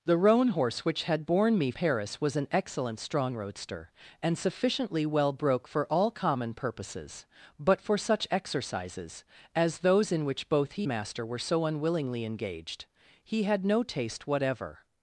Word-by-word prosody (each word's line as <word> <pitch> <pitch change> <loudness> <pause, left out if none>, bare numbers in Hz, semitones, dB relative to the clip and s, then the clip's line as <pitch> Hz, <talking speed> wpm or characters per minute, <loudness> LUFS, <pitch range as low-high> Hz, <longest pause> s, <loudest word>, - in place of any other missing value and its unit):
The 170 0 +5
roan 220 +7 +7
horse 130 - 0
which 165 -2 0
had 155 -2 -1
borne 210 +6 +4
me 135 -7 +1
Paris 120 - -1
was 150 0 -1
an 140 -3 -1
excellent 135 - -1
strong 130 -4 -2
roadster, 100 -2 -9 0.3
and 165 0 +1
sufficiently 200 - 0
well 150 -2 +2
broke 135 -3 0
for 150 -2 -1
all 185 +9 +3
common 130 - -1
purposes; - - -8 0.3
but 190 +6 +3
for 210 -1 +1
such 215 +2 +1
exercises 95 - -4 0.3
as 165 -1 +2
those 190 +2 +5
in 155 -3 +1
which 135 -2 -4
both 145 -2 +2
he 205 -6 -3
master 115 -1 -4
were 120 +1 -6
so 165 +6 0
unwillingly 150 -6 -1
engaged, 80 -7 -7 0.4
he 220 -1 -2
had 200 -1 +1
no 215 +4 +3
taste 125 - -5
whatever. 130 - -2
155 Hz, 165 wpm, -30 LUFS, 125-185 Hz, 0.4 s, roan